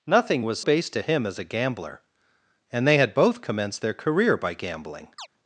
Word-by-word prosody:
Nothing 210 - +3
was 110 -1 -3
base 150 +1 +1
to - - -4
him 155 -7 0
as 95 -3 -7
a - - -7
gambler, 120 -1 -5 0.7
and 120 +3 0
they 150 0 +7
had 135 -3 +3
both 240 +1 +3
commenced 105 -3 -5
their 110 -1 -2
career 180 +9 +2
by - - -4
gambling. - - -10
130 Hz, 185 wpm, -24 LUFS, 110-160 Hz, 0.7 s, they